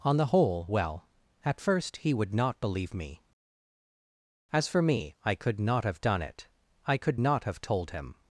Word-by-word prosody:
"On 140 +1 +4
the 155 -1 +4
whole, 140 - +4
well. 100 -7 -1 0.4
At 145 - -1
first 190 -4 +1
he 155 - +1
would 110 -5 -1
not 125 +3 +1
believe 95 -5 -3
me." 80 -8 -9 1.3
"As 155 0 +3
for 180 - +3
me, 135 - +1
I 105 -2 +2
could 110 +3 -2
not 120 +3 +2
have 100 -7 -3
done - - +2
it. - - -10 0.4
I 140 - +3
could 130 -2 -1
not 140 +4 +3
have - - -6
told 95 -5 -2
him." 70 -6 -10
115 Hz, 185 wpm, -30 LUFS, 95-145 Hz, 1.3 s, On